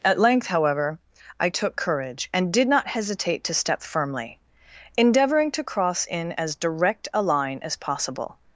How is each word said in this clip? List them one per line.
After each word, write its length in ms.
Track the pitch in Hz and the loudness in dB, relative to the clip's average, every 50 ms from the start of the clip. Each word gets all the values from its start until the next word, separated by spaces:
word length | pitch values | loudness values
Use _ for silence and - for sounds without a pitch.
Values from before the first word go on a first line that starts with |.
| - | 4
At 140 | 196 185 - | 2 4 6
length, 280 | 202 233 254 254 - | 4 4 4 2 0
however, 500 | - 190 165 156 147 143 147 147 147 156 - _ _ _ _ - - - _ | 0 0 2 2 2 2 0 -2 -4 -4 -8 _ _ _ _ -20 -20 -4 _
I 100 | 165 180 | -2 0
took 260 | 180 - 214 196 - | 0 0 -4 -2 -2
courage, 520 | - - 185 160 139 131 131 123 131 - - - | -4 -2 -2 -2 -2 -2 -6 -8 -10 -8 -2 0
and 180 | 185 185 175 | 0 0 2
did 160 | 170 233 262 | 4 4 4
not 200 | 240 285 269 - | 6 4 2 2
hesitate 560 | - - 233 208 202 202 - - 175 170 - - | 0 -6 -6 -4 -4 -6 -4 -2 -2 -2 -2 -4
to 100 | - 165 | -4 -4
step 300 | - - - 156 - - | -2 0 -2 -2 -4 -4
firmly; 560 | - - 160 147 139 139 127 117 113 - _ _ _ _ _ _ - - - - - _ | -6 -4 -4 -2 -2 -4 -8 -8 -10 -16 _ _ _ _ _ _ -20 -20 -20 -20 -6 _
endeavoring 540 | - 233 240 220 269 277 269 302 302 302 302 | 4 4 6 6 6 4 4 4 2 2 2
to 120 | - - 285 | -2 -6 -8
cross 440 | - - 208 185 180 175 - - | -4 -2 0 0 0 0 -2 -4
in 240 | - - 170 165 170 - | -4 -6 -6 -6 -6 -4
as 220 | - 165 156 147 | -4 -4 -6 -4
direct 520 | _ - 165 160 160 175 185 220 _ - - - | _ -4 -4 0 2 0 0 0 _ -10 -4 -4
a 80 | 214 | -2
line 380 | 208 180 147 143 139 135 135 131 | 0 2 0 0 0 -4 -6 -8
as 160 | - 156 - | -8 -8 -10
possible. 600 | - - - 139 143 - - 131 127 - - - _ _ _ _ | -8 -6 -6 -4 -4 -4 -6 -6 -8 -8 -10 -10 _ _ _ _